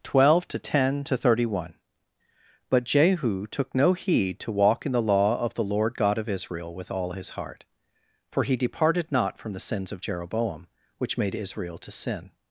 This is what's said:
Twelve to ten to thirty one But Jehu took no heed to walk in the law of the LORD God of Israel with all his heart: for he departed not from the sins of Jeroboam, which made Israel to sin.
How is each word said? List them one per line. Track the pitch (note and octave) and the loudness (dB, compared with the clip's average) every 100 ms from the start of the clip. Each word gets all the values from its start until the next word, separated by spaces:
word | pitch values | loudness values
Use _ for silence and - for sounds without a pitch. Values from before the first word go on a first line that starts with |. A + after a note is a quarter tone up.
Twelve | - C3 C#3 E3+ - | 2 4 6 4 0
to | A2+ | -8
ten | - D3 C3 C#3+ | 0 2 2 -2
to | C#3+ C3 | -2 2
thirty | B2+ A2+ A#2 G2 | 2 4 2 -2
one | E2+ - _ _ _ _ _ _ _ _ _ | -6 -14 _ _ _ _ _ _ _ _ _
But | B2+ | 0
Jehu | B2 C#3+ E3+ F3+ C3 F#2+ G#2+ | 4 4 4 2 0 -2 -4
took | - C3 | -6 -2
no | C3 D3+ | 2 2
heed | F#3 - D3 F#2+ F2+ | 2 0 2 2 -2
to | - | -4
walk | G2+ G2+ A#2 | 4 4 4
in | C#3+ | 0
the | B2 | 0
law | A2 G2 G2+ A2+ | 2 4 4 2
of | A#2+ | -2
the | - | -2
LORD | G2+ G#2 A2 | -2 0 0
God | - G#2 G#2 | 2 0 0
of | G#2+ | -2
Israel | F#2+ - E2+ E2+ | -4 -4 -6 -6
with | F2 F#2 | -8 -6
all | F#2+ F2+ | -4 -4
his | F#2 F2+ | -4 -6
heart: | - D#2 - - _ _ _ _ _ _ | -6 -8 -12 -20 _ _ _ _ _ _
for | - | -2
he | A#2 | 0
departed | B2 B2+ - D#3+ E3+ D#3+ | 0 -2 0 0 0 -2
not | C3+ G2 - | 0 -2 -4
from | A2+ | -8
the | F#2+ | -4
sins | - G2+ F#2 | -2 -2 -4
of | F#2 | -6
Jeroboam, | - F2+ F2 A2 A2+ E2 E2+ _ _ _ | -6 -6 -4 -2 -2 -6 -14 _ _ _
which | B2 - | -4 0
made | G2+ | -2
Israel | F2+ F#2+ - F2 E2+ | -2 -6 -4 -6 -8
to | - | -6
sin. | - C3 F#2+ F2+ _ _ | -4 -2 -4 -8 _ _